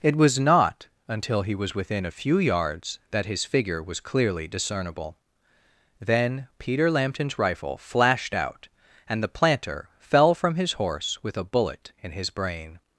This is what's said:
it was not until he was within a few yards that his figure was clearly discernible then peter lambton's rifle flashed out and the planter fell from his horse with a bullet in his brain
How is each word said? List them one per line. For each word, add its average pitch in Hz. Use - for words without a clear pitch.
it 151
was 147
not 139
until 110
he 107
was 98
within 98
a 85
few 156
yards 87
that 104
his 101
figure 95
was 90
clearly 95
discernible 87
then 120
peter 143
lambton's 139
rifle 85
flashed 120
out 80
and 110
the 107
planter 135
fell 151
from 170
his 175
horse -
with 107
a 98
bullet 101
in 85
his 92
brain 85